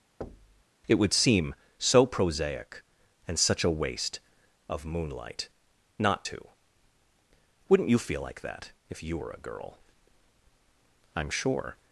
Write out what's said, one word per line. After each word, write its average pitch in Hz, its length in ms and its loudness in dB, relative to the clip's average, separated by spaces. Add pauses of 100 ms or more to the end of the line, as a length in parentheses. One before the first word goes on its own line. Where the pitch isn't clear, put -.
(880)
It 123 80 6
would 95 180 4
seem 90 420 4 (220)
so 131 280 6
prosaic 73 760 -2 (440)
and 85 120 -4
such - 240 2
a 87 80 4
waste, 71 480 -4 (500)
of 80 160 -6
moonlight, 78 640 -6 (500)
not 104 260 2
to. - 260 -12 (1200)
Wouldn't 190 200 6
you 120 100 6
feel 71 240 -4
like - 180 -12
that - 300 -12 (180)
if - 140 -12
you 82 160 -4
were 60 160 -8
a - 80 -16
girl?" - 400 -12 (1400)
"I'm 78 140 -2
sure - 480 -4 (140)